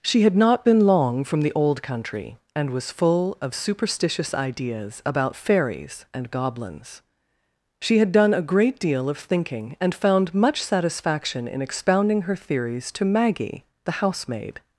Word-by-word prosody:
She 240 Hz, -, +4 dB
had 215 Hz, -2 st, +5 dB
not 235 Hz, +4 st, +5 dB
been 225 Hz, -3 st, +7 dB
long 135 Hz, -10 st, +3 dB
from 150 Hz, +4 st, -1 dB
the 150 Hz, 0 st, 0 dB
old 145 Hz, -3 st, +1 dB
country 115 Hz, -4 st, -8 dB, 0.2 s
and 150 Hz, -2 st, -2 dB
was 130 Hz, 0 st, -5 dB
full 175 Hz, +3 st, +1 dB
of 135 Hz, -2 st, -6 dB
superstitious 195 Hz, -, -2 dB
ideas 120 Hz, -5 st, -5 dB
about 140 Hz, -2 st, -1 dB
fairies 135 Hz, -, -1 dB
and 125 Hz, -2 st, -8 dB
goblins. 120 Hz, -, -7 dB, 0.8 s
She 225 Hz, -, +3 dB
had 220 Hz, -3 st, +4 dB
done 210 Hz, +1 st, +6 dB
a 180 Hz, -, +1 dB
great 205 Hz, -, +2 dB
deal 140 Hz, -8 st, -1 dB
of 145 Hz, -, -4 dB
thinking 145 Hz, -10 st, -4 dB
and 180 Hz, -1 st, +1 dB
found 190 Hz, -3 st, +2 dB
much 250 Hz, +10 st, +3 dB
satisfaction 160 Hz, -, -2 dB
in 130 Hz, +2 st, -6 dB
expounding 200 Hz, +9 st, +1 dB
her 195 Hz, +1 st, -3 dB
theories 125 Hz, -6 st, -5 dB
to 200 Hz, -, -2 dB
Maggie, 220 Hz, +1 st, 0 dB, 0.2 s
the -, -, -2 dB
housemaid. 150 Hz, -, -4 dB
160 Hz, 160 wpm, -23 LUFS, 130-200 Hz, 0.8 s, been